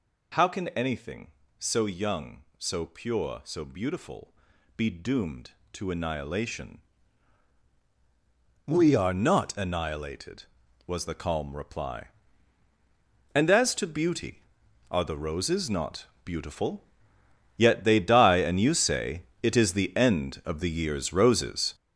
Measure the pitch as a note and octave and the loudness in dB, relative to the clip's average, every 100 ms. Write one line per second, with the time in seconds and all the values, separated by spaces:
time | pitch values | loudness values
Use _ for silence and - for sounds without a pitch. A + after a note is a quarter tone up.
0 | _ _ _ - F3 F#3+ F3+ A2+ C3 A2+ | _ _ _ 0 2 0 -6 -4 -2 -4
1 | - A#1+ - _ _ _ - A#2 G#2+ F2 | -8 -16 -18 _ _ _ -4 -2 -2 -2
2 | G#2 F2 B1+ A#1 _ _ - F2+ E2 - | -2 -2 -6 -18 _ _ -6 -6 -6 -8
3 | A#2 A2+ D2 A#1 - F2 C#2+ D2 B2 F3 | -4 -2 -2 -6 -10 -10 -10 -6 -6 -6
4 | - A#1 - _ _ _ _ - A2+ E2+ | -10 -16 -16 _ _ _ _ -2 -2 -2
5 | F2 C3+ F2 B1+ B1 _ _ - F#2+ E2+ | -2 0 0 -6 -16 _ _ -8 -4 -2
6 | E2 D2+ C#2+ F#2 A#2 - C2+ - _ _ | -2 -4 -4 -4 -4 -8 -14 -18 _ _
7 | _ _ _ _ _ _ _ _ _ _ | _ _ _ _ _ _ _ _ _ _
8 | _ _ _ _ _ _ - E3+ D#3 C3+ | _ _ _ _ _ _ -2 4 6 6
9 | F#2 F#2 B2+ F#3 - - F#2 F2 D#2+ D2+ | 2 2 4 2 0 -6 -4 -2 -4 -6
10 | D2 C2 - - - _ _ _ - F2 | -8 -12 -16 -18 -20 _ _ _ -8 -6
11 | - D#2 F2+ D#2+ C#2+ C#2+ C#2+ - C#2 A#1 | -6 -6 -2 -2 -4 -10 -10 -8 -8 -8
12 | - _ _ _ _ _ _ _ _ _ | -14 _ _ _ _ _ _ _ _ _
13 | _ _ _ C#3+ D#3+ G#3 B3 - F3+ D3+ | _ _ _ 0 4 4 4 -2 -6 -2
14 | E3 E3 - - _ _ _ _ _ F2+ | -2 -2 -8 -14 _ _ _ _ _ -2
15 | F2 D2+ D#2 E2 F#2+ F#3+ D#3+ F#2 D2 - | -2 -4 -4 -4 -2 -2 -2 -2 -2 -8
16 | - _ - E2 D2+ - B2 G3+ _ _ | -20 _ -8 -6 -6 -4 -4 -4 _ _
17 | _ _ _ _ _ - A#2 - G#2 A2 | _ _ _ _ _ 4 4 6 4 4
18 | F2+ A#2+ G#2+ F2+ D#2+ F2+ A#2+ E3 - C#2 | 6 8 8 6 2 2 2 2 0 -2
19 | A#1 D#2+ - _ A#2 A#2+ G#2 F#2+ F#2+ - | -4 -8 -12 _ 2 4 2 2 0 2
20 | B2 F2 C2+ - - D#2 F2 D#2+ D#2 C#2+ | 2 2 -2 -8 -8 -4 -2 -2 -2 -2
21 | C2 E2 A#2+ A#2 A#1+ - - - _ | -2 4 4 4 -2 -6 -6 -8 _